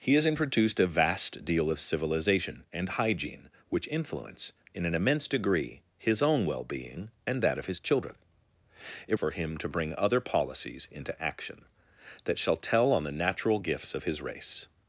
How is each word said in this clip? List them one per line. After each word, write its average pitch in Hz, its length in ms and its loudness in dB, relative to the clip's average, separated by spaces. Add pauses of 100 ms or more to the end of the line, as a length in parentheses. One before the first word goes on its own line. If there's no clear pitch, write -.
He 135 140 4
has 151 100 4
introduced 143 540 2
a 95 80 6
vast 82 580 2
deal 82 240 2
of 80 100 0
civilization 82 920 0
and 90 160 -4
hygiene - 600 -4 (180)
which - 180 0
influence, - 640 -4 (220)
in 87 100 -4
an 85 120 0
immense 131 320 2
degree, 95 560 0 (120)
his 113 280 0
own 143 240 2
well 65 160 -2
being 67 480 -10 (160)
and 123 160 -2
that 73 160 2
of - 80 -8
his 92 120 -4
children; - 360 0 (920)
it 107 120 0
for 82 160 0
him 80 280 -4
to - 100 -6
bring 78 260 -2
other 104 260 2
policies 65 680 -2
into - 320 -8
action, - 420 -8 (600)
that - 160 0
shall 82 160 2
tell 120 360 4
on 85 120 2
the 73 100 -4
natural 95 460 0
gifts 78 340 -2
of - 120 -6
his 76 180 -2
race. - 440 -2 (220)